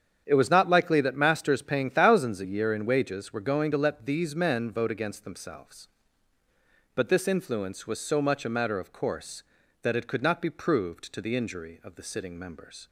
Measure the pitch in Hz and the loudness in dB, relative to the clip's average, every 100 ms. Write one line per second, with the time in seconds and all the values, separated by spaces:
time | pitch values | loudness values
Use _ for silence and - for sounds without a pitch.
0 | _ _ - 139 123 175 175 175 165 156 | _ _ 2 4 8 6 8 4 6 2
1 | 131 131 147 156 - 131 - 143 131 156 | 2 2 2 2 0 0 0 -2 0 4
2 | 190 226 127 92 95 101 110 107 107 131 | 6 6 2 -4 -6 -2 0 0 0 0
3 | 110 98 101 110 101 147 151 147 147 147 | 0 -6 -8 -8 -2 -2 0 0 0 -2
4 | 117 147 170 147 175 120 117 104 113 104 | -4 -2 -2 -2 0 0 -2 -2 -2 -2
5 | 107 - 101 87 - 76 67 - - _ | -6 -8 -14 -14 -14 -16 -18 -20 -20 _
6 | _ _ _ _ _ _ _ _ _ - | _ _ _ _ _ _ _ _ _ -2
7 | 127 185 190 190 - 113 95 95 - 110 | 2 2 2 -2 -2 -4 -4 -8 -8 -8
8 | - 151 143 139 117 117 117 101 87 - | -2 0 0 -2 -2 -2 -2 -4 -6 -6
9 | 127 78 - - _ _ _ _ 117 117 | -6 -6 -10 -18 _ _ _ _ -2 -2
10 | - 123 143 170 170 - - 139 90 82 | -2 -2 0 0 -4 -4 0 0 0 -8
11 | - - 104 127 107 92 82 82 101 - | -12 -10 -4 -4 -4 -8 -12 -16 -20 -16
12 | - 110 92 87 90 80 - - - | -10 -8 -8 -10 -12 -14 -18 -20 -20